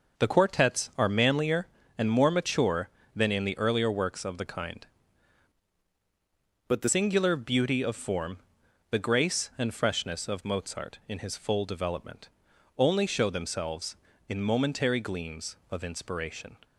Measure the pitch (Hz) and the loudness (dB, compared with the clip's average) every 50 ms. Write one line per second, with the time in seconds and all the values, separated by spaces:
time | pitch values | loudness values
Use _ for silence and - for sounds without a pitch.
0 | _ _ _ _ 117 110 - 180 190 190 - - 139 123 - - - - _ - | _ _ _ _ 0 4 6 6 6 6 6 4 4 4 4 -2 -8 -6 _ 2
1 | 113 98 101 107 117 131 139 147 156 156 160 170 180 - _ _ _ _ _ - | 2 4 4 4 4 4 4 2 0 0 0 -2 -2 -6 _ _ _ _ _ -2
2 | 113 110 113 123 135 151 170 175 170 - - - 131 98 85 85 90 - _ _ | 0 2 4 4 4 4 4 2 -2 0 0 2 2 2 2 0 -4 -6 _ _
3 | _ _ _ 104 110 107 101 98 98 98 95 - 107 113 117 117 113 113 104 101 | _ _ _ 0 2 2 2 2 0 0 0 0 0 2 2 2 0 0 0 0
4 | 95 92 - - - 98 90 87 95 - - 92 85 85 87 - - _ _ _ | -2 -2 -4 -6 -8 -8 -6 -6 -10 -8 -6 -8 -8 -8 -10 -14 -18 _ _ _
5 | _ _ _ _ _ _ _ _ _ _ _ _ _ _ _ _ _ _ _ _ | _ _ _ _ _ _ _ _ _ _ _ _ _ _ _ _ _ _ _ _
6 | _ _ _ _ _ _ _ _ _ _ _ _ _ _ 127 113 - 120 - 185 | _ _ _ _ _ _ _ _ _ _ _ _ _ _ -2 0 0 0 2 2
7 | 202 208 190 196 185 180 175 143 113 - 123 127 127 127 135 127 127 120 113 - | 2 2 2 2 2 2 0 0 -2 0 2 2 4 2 0 0 0 -2 -4 -6
8 | - - 98 87 82 85 95 - _ _ _ _ _ _ _ _ _ _ - 110 | -4 -2 -2 -2 -2 -4 -8 -12 _ _ _ _ _ _ _ _ _ _ -2 -2
9 | 98 117 117 123 151 180 - - - - - - 123 113 - - - 110 - - | 2 2 2 2 2 0 -2 -4 -6 -8 -4 -4 -4 -4 0 0 0 0 0 0
10 | - - 85 - - - 104 90 - 101 101 98 - - - - - - - - | -4 -4 -6 -6 -6 -6 -6 -6 -4 -4 -4 -2 -4 -6 -10 -10 -10 -12 -14 -18
11 | _ - 107 90 - 98 - - - - 107 101 101 95 98 82 90 87 87 82 | _ -10 -10 -8 -8 -8 -10 -8 -2 -2 0 0 0 -4 -4 -4 -4 -4 -4 -6
12 | - - - - - - _ _ _ _ _ _ _ _ _ - 131 151 185 202 | -8 -12 -18 -18 -20 -20 _ _ _ _ _ _ _ _ _ 2 4 4 4 2
13 | 202 - - - 117 101 87 90 85 - - 95 82 80 80 82 - - - _ | 0 0 0 0 0 0 0 -4 -4 -4 -6 -4 -4 -4 -6 -6 -8 -12 -12 _
14 | _ _ _ _ _ - 101 98 101 107 113 123 139 143 139 - 139 127 123 123 | _ _ _ _ _ -8 -6 -2 0 2 2 2 2 0 0 0 0 0 0 0
15 | 107 104 95 87 82 82 78 82 - - - _ _ _ 95 87 90 87 85 - | -2 -4 -6 -6 -6 -8 -10 -10 -12 -12 -14 _ _ _ -8 -6 -6 -8 -8 -10
16 | - - 90 85 80 78 - - - - 107 - - _ _ | -8 -8 -6 -6 -6 -6 -8 -12 -14 -16 -18 -20 -20 _ _